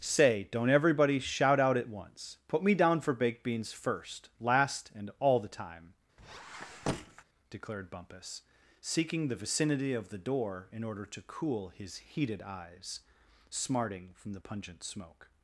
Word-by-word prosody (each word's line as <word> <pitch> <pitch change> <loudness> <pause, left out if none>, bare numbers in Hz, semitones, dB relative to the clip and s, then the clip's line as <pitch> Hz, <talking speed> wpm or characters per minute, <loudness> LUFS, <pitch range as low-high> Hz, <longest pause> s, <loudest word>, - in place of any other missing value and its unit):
"Say, 100 -3 +5
don't 120 +2 +1
everybody 145 -2 +6
shout 140 +1 +4
out 130 -1 +5
at 120 0 -2
once. 100 -6 -12
Put 155 - -1
me 205 +1 +7
down 170 -4 +5
for 150 +2 0
baked 120 -1 -1
beans 115 -3 -3
first, - - -6
last 135 +4 +2
and 100 -1 -11
all 135 -3 +5
the 105 - -10
time," 85 -5 -14 1.5
declared 100 -5 -11
Bumpus, 90 0 -12 0.4
seeking 160 -2 -1
the 115 - -3
vicinity 135 +5 0
of 110 -6 -5
the 105 - -10
door 95 -5 -4
in 110 0 -9
order 110 -2 -7
to 105 - -12
cool 120 - -5
his 90 -1 -13
heated 140 -10 -5
eyes, 90 -2 -11 0.5
smarting 100 -8 -3
from 100 +3 -11
the 95 - -13
pungent 90 -3 -12
smoke. - - -12
115 Hz, 150 wpm, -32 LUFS, 95-140 Hz, 1.5 s, me